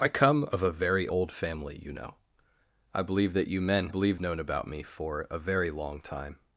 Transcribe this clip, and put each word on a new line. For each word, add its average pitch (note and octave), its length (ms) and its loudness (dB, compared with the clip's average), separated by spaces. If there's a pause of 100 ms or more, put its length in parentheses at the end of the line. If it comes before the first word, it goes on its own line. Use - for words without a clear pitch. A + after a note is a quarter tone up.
I C#3 40 2
come C#3+ 440 4
of F2+ 120 0
a F#2 80 4
very F2+ 360 0
old F2+ 240 0
family, D#2 540 -6
you D2 80 -8
know; - 240 -10 (800)
I G2 80 0
believe F#2+ 320 2
that F#2 160 2
you F#2 100 0
men F#2 300 2
believe F#2+ 320 2
known F2 180 -2
about D2+ 300 -2
me D2 160 -8
for D#2 480 -6
a E2+ 80 -6
very F2 320 0
long D2 300 -6
time. D2 380 -10 (180)